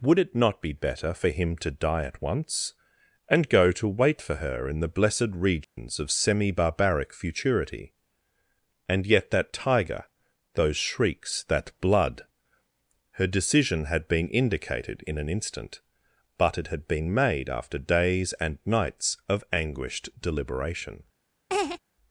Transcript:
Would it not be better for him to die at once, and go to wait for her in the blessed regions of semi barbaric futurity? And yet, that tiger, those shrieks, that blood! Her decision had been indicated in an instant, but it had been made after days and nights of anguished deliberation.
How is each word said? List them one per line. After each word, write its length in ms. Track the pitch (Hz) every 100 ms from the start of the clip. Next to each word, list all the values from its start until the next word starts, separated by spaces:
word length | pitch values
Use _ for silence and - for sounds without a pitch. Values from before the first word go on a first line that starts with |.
Would 160 | 123 175
it 160 | 175
not 280 | 117 117 -
be 120 | 80
better 400 | 71 71 - 80
for 160 | 82 90
him 260 | 78 85 82
to 120 | -
die 340 | 71 78 82
at 160 | 67 -
once, 520 | 69 113 160 - - _ _ _ _ _ -
and 200 | 165 147
go 220 | 104 90
to 140 | 92 107
wait 320 | 101 139 151
for 160 | -
her 320 | 73 73 62 65
in 120 | 78
the 80 | 82
blessed 400 | 90 104 - 120
regions 680 | 90 98 82 - - 58 -
of 100 | 73
semi 400 | - - 104 101
barbaric 640 | 90 82 - 98 78 67
futurity? 800 | - 87 - 135 113 71 55 - _ _ _ _ _ _ _ _ _ -
And 160 | 95
yet, 240 | 98 104 -
that 260 | 98 -
tiger, 520 | - 135 123 80 60 - _ _ _ _
those 220 | - 78 73
shrieks, 680 | - - 107 - - - -
that 240 | 73 - _
blood! 420 | 92 101 76 60 - _ _ _ _ _ _ _ _
Her 140 | - 95
decision 600 | 95 - 147 127 80 73
had 200 | 82 80
been 220 | 82 85
indicated 760 | 117 127 85 - 62 - 55
in 140 | - 76
an 100 | 73
instant, 520 | 98 - - 52 - _ _ _ _ _ -
but 200 | 85 -
it 120 | 78
had 180 | 80 -
been 260 | 78 80
made 360 | 107 135 73 65
after 280 | 60 - 71
days 560 | 65 87 90 92 92
and 240 | - 80 73
nights 520 | - 110 80 - - - -
of 140 | 101 -
anguished 580 | 87 78 69 64 - - -
deliberation. 840 | 87 76 65 65 76 85 - 50 - _ _ _ _ 403 311 349 _ _ _